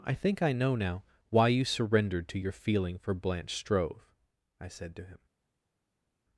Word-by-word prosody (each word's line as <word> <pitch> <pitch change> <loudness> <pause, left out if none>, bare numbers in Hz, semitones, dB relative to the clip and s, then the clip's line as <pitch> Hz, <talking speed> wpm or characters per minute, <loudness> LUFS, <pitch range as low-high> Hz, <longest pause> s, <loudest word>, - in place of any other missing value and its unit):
"I 140 - -2
think 195 +8 -1
I 165 -4 +4
know 130 +1 +1
now 95 -4 -3 0.3
why 115 +1 +6
you 125 +2 +4
surrendered 105 -8 +1
to 100 - -5
your 95 0 -4
feeling 95 -4 -2
for 100 +1 -3
Blanche 90 -2 -4
Stroeve," - - -2 0.5
I 90 - -12
said 85 -2 -13
to - - -12
him. 90 -2 -20
100 Hz, 170 wpm, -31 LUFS, 90-120 Hz, 0.5 s, why